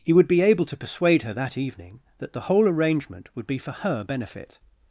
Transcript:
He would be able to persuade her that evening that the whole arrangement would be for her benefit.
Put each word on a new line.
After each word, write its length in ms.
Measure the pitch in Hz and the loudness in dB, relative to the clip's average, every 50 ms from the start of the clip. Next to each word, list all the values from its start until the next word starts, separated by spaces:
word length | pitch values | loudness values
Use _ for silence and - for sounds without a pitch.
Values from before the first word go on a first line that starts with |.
| _ | _
He 100 | 165 165 | 6 6
would 140 | 180 180 | 6 6
be 140 | - 180 175 | 6 4 4
able 240 | 180 208 214 - 165 | 4 4 4 2 0
to 120 | - 143 | -4 -4
persuade 440 | - - - - - 180 170 170 151 | -12 -12 -14 -6 0 2 4 4 2
her 120 | 117 120 101 | 0 -4 -6
that 240 | 113 135 131 - 127 | -6 -8 -8 -6 -6
evening 420 | 135 131 - - 90 90 101 123 _ _ _ | -8 -8 -8 -12 -20 -20 -20 -20 _ _ _
that 160 | _ - - - | _ -14 -12 -12
the 140 | 120 - | -12 -4
whole 200 | - 185 202 220 | 2 2 4 4
arrangement 680 | 202 170 156 160 160 160 147 - - 90 90 - - _ | 4 2 0 0 0 0 -2 -4 -8 -18 -18 -18 -14 _
would 100 | 123 110 | -12 -8
be 140 | - 139 131 | -6 -8 -6
for 120 | - 151 | -6 -12
her 320 | - - - 202 151 110 101 | -12 -6 -4 -4 -4 -4 -6
benefit. 540 | - 135 131 110 - - 98 - _ - _ _ _ _ _ _ _ | -8 -8 -8 -8 -10 -12 -16 -16 _ -20 _ _ _ _ _ _ _